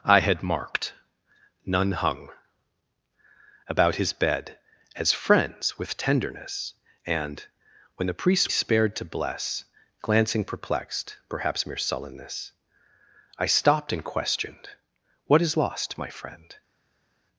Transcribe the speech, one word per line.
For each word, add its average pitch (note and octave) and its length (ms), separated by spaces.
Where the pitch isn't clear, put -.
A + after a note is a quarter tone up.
I G2+ 160
had F2+ 220
marked, - 520
none F#2+ 260
hung D2+ 380
About E2+ 280
his G2 180
bed, C#2+ 440
as - 160
friends, - 640
with - 180
tenderness, D#2+ 800
And, D2+ 400
when F#2+ 120
the - 60
priest - 380
spared A2 480
to - 80
bless, D2 600
Glancing A2 420
perplexed - 760
perhaps - 380
mere D2 120
sullenness. C2 760
I F#2 80
stopped - 460
and E2 120
questioned: - 640
'What D#3+ 160
is D#3+ 140
lost, - 420
my D#2 120
friend?' - 460